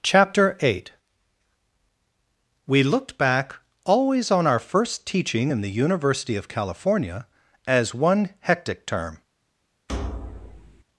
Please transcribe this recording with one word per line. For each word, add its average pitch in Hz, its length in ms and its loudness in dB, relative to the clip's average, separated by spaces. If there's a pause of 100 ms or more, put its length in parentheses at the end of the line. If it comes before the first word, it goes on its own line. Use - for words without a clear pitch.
CHAPTER 196 580 4
eight 110 320 -2 (1700)
We 139 160 4
looked 220 380 0
back 131 340 0 (320)
always 262 460 2
on 175 160 4
our 127 100 4
first - 480 -2
teaching 143 460 -2
in 123 120 -2
the 101 100 -4
University 139 680 -2
of 98 100 -8
California 107 800 -4 (400)
as 123 280 2
one 180 340 2 (120)
hectic - 460 -2
term. 82 320 -6 (1800)